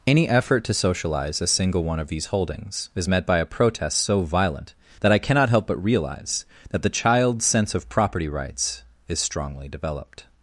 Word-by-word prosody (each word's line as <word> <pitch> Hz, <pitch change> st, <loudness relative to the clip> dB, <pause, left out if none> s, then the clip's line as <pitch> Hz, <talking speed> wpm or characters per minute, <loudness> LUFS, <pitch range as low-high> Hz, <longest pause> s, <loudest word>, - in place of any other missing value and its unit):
Any 155 Hz, +5 st, +6 dB
effort 125 Hz, 0 st, +3 dB
to 115 Hz, -3 st, -2 dB
socialize 85 Hz, -7 st, -1 dB
a -, -, -3 dB
single 95 Hz, -1 st, +3 dB
one 80 Hz, 0 st, -3 dB
of 80 Hz, -, -6 dB
these 80 Hz, +1 st, -5 dB
holdings 100 Hz, +2 st, -4 dB
is 90 Hz, -2 st, -3 dB
met 90 Hz, 0 st, +1 dB
by 90 Hz, -2 st, +3 dB
a 80 Hz, -, 0 dB
protest 110 Hz, -10 st, 0 dB
so 100 Hz, -2 st, +2 dB
violent 90 Hz, -3 st, -1 dB, 0.3 s
that 105 Hz, -, +5 dB
I 105 Hz, -, +6 dB
cannot 140 Hz, -3 st, +3 dB
help 110 Hz, -4 st, +3 dB
but -, -, -3 dB
realize -, -, -1 dB, 0.3 s
that -, -, -2 dB
the -, -, +1 dB
child's 120 Hz, 0 st, +3 dB
sense 110 Hz, -3 st, +3 dB
of -, -, -5 dB
property 80 Hz, -, 0 dB
rights 70 Hz, -3 st, -4 dB, 0.3 s
is -, -, -3 dB
strongly 70 Hz, -1 st, -4 dB
developed. 75 Hz, 0 st, -9 dB
95 Hz, 190 wpm, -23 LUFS, 80-115 Hz, 0.3 s, Any